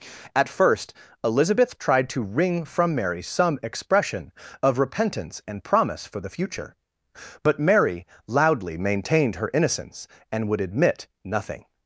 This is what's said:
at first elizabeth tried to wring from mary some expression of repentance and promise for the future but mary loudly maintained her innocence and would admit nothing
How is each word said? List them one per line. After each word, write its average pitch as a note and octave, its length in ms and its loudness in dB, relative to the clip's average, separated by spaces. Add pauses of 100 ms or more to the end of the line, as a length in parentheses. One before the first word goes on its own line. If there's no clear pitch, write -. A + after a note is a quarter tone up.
(340)
at C3+ 140 4
first - 440 2 (300)
elizabeth E3+ 540 2
tried C3 320 2
to C3+ 140 -4
wring E3 420 -2
from F3 300 0
mary F2+ 260 -2
some E3 420 0
expression A2+ 680 -2 (320)
of C3 160 4
repentance C3+ 680 -2
and G#2 160 -8
promise E3 440 0
for - 140 -8
the - 80 -10
future - 480 -8 (680)
but D3+ 160 2
mary D3 460 2 (220)
loudly A#2+ 500 0
maintained G2+ 600 0
her A2 160 -4
innocence - 540 -2 (240)
and A2 180 -2
would G2+ 120 0
admit A2 460 0 (180)
nothing F#2 400 -6 (200)